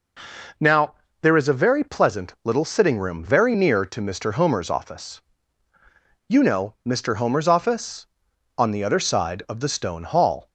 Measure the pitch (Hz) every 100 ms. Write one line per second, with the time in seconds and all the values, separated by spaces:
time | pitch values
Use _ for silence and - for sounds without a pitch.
0 | _ - - - - _ 151 156 151 _
1 | _ _ 160 160 143 131 208 285 - -
2 | 165 95 90 _ 113 117 160 - 185 110
3 | 92 82 82 147 240 220 185 104 95 -
4 | 101 95 110 107 175 107 82 69 - 76
5 | - - _ _ _ _ _ _ _ _
6 | _ _ _ 262 233 98 101 _ 120 123
7 | - 104 120 139 160 170 233 233 - -
8 | - _ _ _ _ - 113 104 101 180
9 | - 113 85 92 - 113 147 - 101 85
10 | 85 160 131 69 _